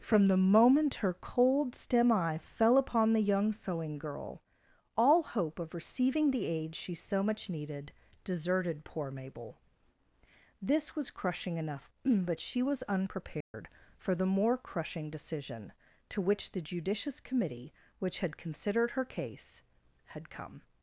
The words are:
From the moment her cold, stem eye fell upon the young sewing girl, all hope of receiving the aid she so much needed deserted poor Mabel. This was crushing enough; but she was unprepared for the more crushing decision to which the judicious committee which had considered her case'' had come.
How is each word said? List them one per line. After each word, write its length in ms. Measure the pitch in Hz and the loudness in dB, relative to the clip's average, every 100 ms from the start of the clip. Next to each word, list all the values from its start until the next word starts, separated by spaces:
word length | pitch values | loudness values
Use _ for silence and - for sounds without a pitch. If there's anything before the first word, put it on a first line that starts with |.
From 240 | - 214 | 4 4
the 120 | 196 190 | 6 6
moment 580 | 185 208 247 277 302 | 6 8 8 6 4
her 180 | - 190 | 0 -2
cold, 640 | - - - 254 269 269 | -2 -4 4 4 4 0
stem 360 | - - 240 240 | -6 0 4 4
eye 280 | 214 165 156 | 4 0 -4
fell 400 | - - 226 262 | -8 2 6 6
upon 340 | 254 233 220 | 4 2 2
the 80 | 226 | 2
young 320 | 202 196 214 | 2 2 2
sewing 460 | 208 - 165 160 147 | -2 -4 -4 -4 -6
girl, 420 | 151 143 135 - _ _ _ _ _ - | -6 -6 -8 -10 _ _ _ _ _ 2
all 240 | 247 339 | 6 4
hope 380 | - 233 160 - | 4 -2 -2 -4
of 160 | 165 | -6
receiving 560 | 170 - - 254 302 302 | -6 -8 0 0 4 2
the 160 | 254 160 | 2 0
aid 260 | 160 160 | -2 -2
she 220 | 160 - | -6 -6
so 260 | 170 - 196 | -8 -2 0
much 300 | 202 220 - | 0 -2 -4
needed 400 | 160 147 143 143 - _ - | -6 -6 -8 -10 -18 _ -14
deserted 600 | - 175 160 185 175 151 | -6 -4 0 0 0 -6
poor 280 | - 160 139 | -6 -6 -6
Mabel. 480 | 135 131 131 113 - _ _ _ _ _ _ _ _ _ _ | -6 -10 -10 -12 -14 _ _ _ _ _ _ _ _ _ _
This 360 | 196 302 - | 0 0 0
was 160 | - 269 | -6 -8
crushing 460 | - 185 170 185 165 | -4 -4 -2 -4 -4
enough; 340 | 156 139 - _ | -4 -6 -12 _
but 360 | - 214 175 165 | 0 2 2 -2
she 240 | - 247 | -2 -2
was 180 | 254 285 | 0 -2
unprepared 840 | - 190 190 185 - 151 - 214 165 - - _ | -2 -2 -2 -6 -8 -10 -10 -14 -14 -20 -20 _
for 180 | - | -2
the 100 | 175 | 0
more 320 | 185 190 220 254 | 2 2 2 0
crushing 520 | - 180 151 165 151 | -4 -6 -6 -6 -8
decision 640 | 151 - 151 143 117 95 - _ _ _ | -10 -8 -8 -6 -10 -12 -18 _ _ _
to 140 | - | -2
which 320 | 180 208 - | 0 0 -2
the 80 | 190 | -6
judicious 580 | 156 175 165 214 294 - | -6 -6 -4 -4 -4 -8
committee 540 | - 254 170 120 131 _ _ _ | -4 -2 -2 -4 -12 _ _ _
which 200 | 185 - | -6 -2
had 180 | 165 - | -4 -4
considered 540 | 165 151 208 214 233 | -10 -6 -2 0 0
her 120 | - | -2
case'' 580 | 254 - 117 208 - - _ _ _ _ | -4 -6 -6 -8 -16 -20 _ _ _ _
had 240 | _ 151 160 | _ -14 -12
come. 320 | - - 147 _ _ | -14 -14 -16 _ _